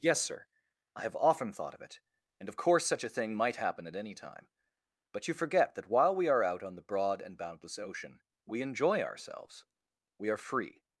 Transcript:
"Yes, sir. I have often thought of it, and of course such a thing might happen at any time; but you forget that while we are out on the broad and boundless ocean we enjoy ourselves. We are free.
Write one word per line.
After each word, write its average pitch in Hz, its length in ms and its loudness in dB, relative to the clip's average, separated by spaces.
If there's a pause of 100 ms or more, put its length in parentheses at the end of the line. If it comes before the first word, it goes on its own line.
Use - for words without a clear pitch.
"Yes, 165 180 4
sir. - 280 -6 (480)
I - 80 -8
have 113 120 -4
often 139 380 4
thought 73 220 -6
of - 60 -20
it, - 180 -18 (400)
and 98 100 -10
of 104 60 -14
course 175 320 4
such 139 160 0
a 117 60 -6
thing 110 260 -2
might 117 220 0
happen 90 280 -4
at 82 100 -10
any 104 200 -8
time; - 340 -16 (640)
but - 160 -6
you 165 80 -2
forget 160 400 2
that 90 140 -8
while 147 260 6
we 180 120 2
are 127 160 6
out 90 200 0
on 92 120 -10
the 87 60 -12
broad 98 400 0
and 95 160 -12
boundless 85 400 -10
ocean 98 440 -10 (220)
we 120 200 -4
enjoy 139 400 2
ourselves. - 640 -10 (500)
We 104 120 -2
are 107 80 0
free. - 440 -4 (180)